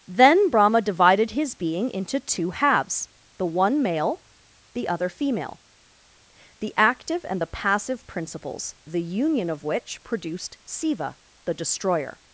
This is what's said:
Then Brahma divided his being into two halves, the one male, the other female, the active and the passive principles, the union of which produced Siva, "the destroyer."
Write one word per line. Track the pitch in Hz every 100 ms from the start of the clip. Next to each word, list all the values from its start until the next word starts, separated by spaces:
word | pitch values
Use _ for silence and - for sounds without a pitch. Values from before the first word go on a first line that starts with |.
| -
Then | 180 262 349 403
Brahma | 226 208 226
divided | 208 170 180 196 226
his | 240 294
being | - 165 165 254
into | 190 190 269
two | - - 175
halves, | 180 285 196 - - - _ _ -
the |
one | 180 170 196 294
male, | 247 160 165 330 _ _ _ _ _
the | 247 -
other | 170 180
female, | - 277 220 135 - _ _ _ _ _ _ _ _ - _
the | 208 -
active | 214 254 - 339 -
and | 190
the | 165
passive | - 202 208 - 254 -
principles, | 185 160 156 143 - - - -
the | 170
union | 170 190 302 294 170
of | 147
which | 151 196 - -
produced | - 214 165 170 - -
Siva, | - - 320 214 135 131 _ _
"the | -
destroyer." | 156 165 - 190 170 131 - _